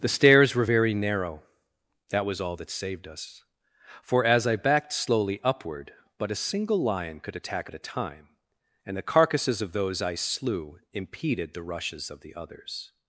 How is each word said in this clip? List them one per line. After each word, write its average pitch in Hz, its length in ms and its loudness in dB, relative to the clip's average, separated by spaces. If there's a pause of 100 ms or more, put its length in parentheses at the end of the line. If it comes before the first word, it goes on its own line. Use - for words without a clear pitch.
The - 160 -2
stairs 139 380 8
were 120 100 2
very 113 320 4
narrow, 98 480 -2 (680)
that 101 140 0
was 98 160 -4
all 87 140 -4
that 82 160 -12
saved 90 380 -8
us, - 340 -16 (580)
for 123 240 2
as 117 220 6
I 113 80 2
backed 143 380 2
slowly 104 500 0
upward, 78 500 -4 (260)
but 104 120 -4
a 104 60 -4
single 208 440 -2
lion 87 380 -2
could - 160 -10
attack - 380 -8
at - 80 -16
a - 120 -16
time, 78 420 -8 (580)
and 98 120 -6
the - 120 -8
carcasses 143 520 2
of 90 100 -6
those 95 300 -2
I 90 140 -2
slew 85 640 -6 (120)
impeded 95 600 -6
the 85 100 -10
rushes 85 460 -8
of 73 100 -14
the - 160 -18
others. - 560 -14 (160)